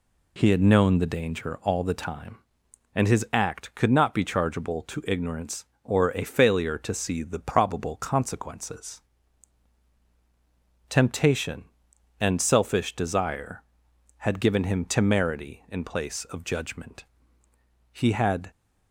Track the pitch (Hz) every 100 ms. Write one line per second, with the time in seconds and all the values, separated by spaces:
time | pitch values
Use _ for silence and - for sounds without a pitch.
0 | _ _ _ - 110 92 98 104 98 92
1 | 85 82 82 80 85 82 101 90 92 87
2 | - 78 87 101 _ _ _ - _ -
3 | 101 117 - 117 95 - - - 113 135
4 | 139 - 90 92 82 82 85 80 - -
5 | - 92 85 80 - - - _ - 98
6 | 90 95 87 - 120 95 82 78 - -
7 | - 82 82 95 - - 101 - 76 78
8 | - 135 127 - - - - - - -
9 | _ _ _ _ _ _ _ _ _ _
10 | _ _ _ _ _ _ _ _ _ 139
11 | 127 - 151 135 - 76 - _ _ _
12 | _ _ 101 92 - 120 98 98 - -
13 | 82 95 87 69 - - _ _ _ _
14 | _ _ - 98 110 101 92 92 85 -
15 | 101 104 85 76 73 - - 95 82 90
16 | 73 - - 85 - 85 78 - - -
17 | - _ _ _ _ _ _ _ _ -
18 | 120 104 110 92 92 _ _ _ _